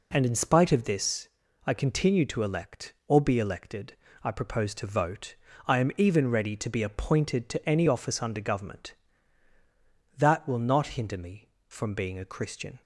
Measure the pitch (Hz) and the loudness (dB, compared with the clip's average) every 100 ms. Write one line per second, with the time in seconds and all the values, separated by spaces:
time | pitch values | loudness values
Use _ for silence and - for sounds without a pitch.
0 | _ 151 127 113 - 165 175 127 117 98 | _ 0 2 0 4 4 6 2 0 -2
1 | - - - _ _ _ - 127 135 - | -2 -4 -10 _ _ _ -4 -2 -2 2
2 | 185 196 139 - 104 92 - - - _ | 2 4 2 0 -2 -4 -8 -16 -20 _
3 | _ 147 143 123 104 90 - 104 - - | _ 4 6 2 0 -4 -6 -10 -10 -18
4 | _ - 120 104 113 120 104 - 101 104 | _ -8 -8 -6 -4 -2 -2 -4 -4 -2
5 | 85 104 - - _ - - 127 127 - | -2 -6 -14 -20 _ -12 0 2 2 2
6 | 202 165 131 113 104 104 120 113 104 - | 4 4 2 0 0 -6 -4 -2 -2 -4
7 | - 156 147 123 - - - 156 165 120 | 2 2 2 -4 -4 -6 0 2 2 2
8 | - - 117 110 104 98 98 - - - | -2 -6 -4 -6 -4 -4 -6 -14 -18 -20
9 | _ _ _ _ _ _ _ _ _ _ | _ _ _ _ _ _ _ _ _ _
10 | _ - 147 160 - 120 120 139 143 - | _ 2 2 2 0 -2 2 2 0 -6
11 | 104 98 87 101 _ _ _ - 110 101 | -6 -8 -10 -16 _ _ _ -6 -4 -4
12 | 95 92 95 - 107 - 98 123 | -4 -6 -10 -8 -10 -8 -14 -14